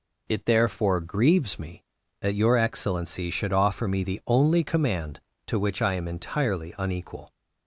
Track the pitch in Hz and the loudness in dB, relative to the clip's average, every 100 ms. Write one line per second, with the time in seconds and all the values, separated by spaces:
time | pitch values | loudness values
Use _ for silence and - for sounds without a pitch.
0 | _ _ _ 110 - 113 117 - 104 90 | _ _ _ -4 2 2 2 2 0 0
1 | 82 98 131 185 120 - 82 - _ _ | -2 2 4 4 0 -6 -8 -10 _ _
2 | _ _ 104 101 110 120 113 - - 87 | _ _ -4 2 2 4 2 0 -2 -2
3 | 85 - 87 - 98 95 101 - 104 95 | -2 -4 -4 -4 0 2 2 0 -2 0
4 | 95 95 - 120 151 170 160 160 143 90 | -2 -4 0 2 4 2 2 0 0 0
5 | 78 71 _ _ - 110 101 98 104 92 | -4 -10 _ _ -4 0 0 0 0 0
6 | 85 85 - 151 127 92 80 - 95 90 | -2 -6 -4 0 0 0 -4 -4 -2 -2
7 | - - - _ _ _ | -4 -12 -14 _ _ _